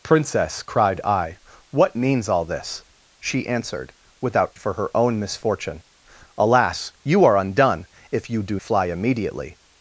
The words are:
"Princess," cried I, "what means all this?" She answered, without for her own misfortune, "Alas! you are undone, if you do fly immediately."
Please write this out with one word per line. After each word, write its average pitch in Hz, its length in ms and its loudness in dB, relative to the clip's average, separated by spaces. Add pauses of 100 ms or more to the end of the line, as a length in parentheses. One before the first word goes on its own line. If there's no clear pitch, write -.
"Princess," 139 600 2
cried 101 400 2
I, 92 340 -2 (320)
"what 151 260 2
means 123 320 0
all 90 160 2
this?" - 420 -8 (340)
She - 260 -4
answered, 95 480 -6 (260)
without 107 360 0
for - 220 -6
her 101 200 -4
own 117 240 2
misfortune, 95 640 -6 (540)
"Alas! 110 560 2 (100)
you 170 220 4
are 110 100 6
undone, 95 500 2 (260)
if 117 180 -4
you 110 120 -2
do 98 200 -4
fly 98 240 0
immediately." 87 760 -4 (220)